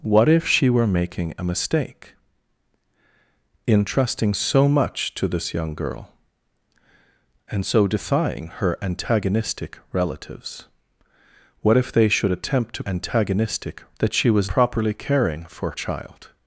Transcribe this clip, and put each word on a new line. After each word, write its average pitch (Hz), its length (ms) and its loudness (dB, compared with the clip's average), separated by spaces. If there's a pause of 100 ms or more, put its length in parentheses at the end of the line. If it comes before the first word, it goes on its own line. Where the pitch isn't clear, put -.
What 107 240 6
if 165 200 4
she - 200 2
were 120 200 4
making 87 500 -2
a 90 60 -8
mistake - 720 -4 (1500)
in 104 180 4
trusting 117 480 0
so 139 340 2
much - 460 0
to - 140 -2
this 85 260 -4
young 80 220 -4
girl, 65 380 -8 (1400)
and 98 120 -2
so 107 220 2
defying 101 640 -2
her 87 340 -2
antagonistic 101 960 -2 (160)
relatives! - 760 -6 (920)
What 110 160 6
if 127 140 0
they 113 180 4
should 104 220 0
attempt 113 440 -2
to - 100 -8
antagonistic 98 960 -2 (160)
that - 160 0
she - 160 2
was 101 220 2
properly 110 460 0
caring 87 500 -2
for - 280 -8
child! - 600 -10 (160)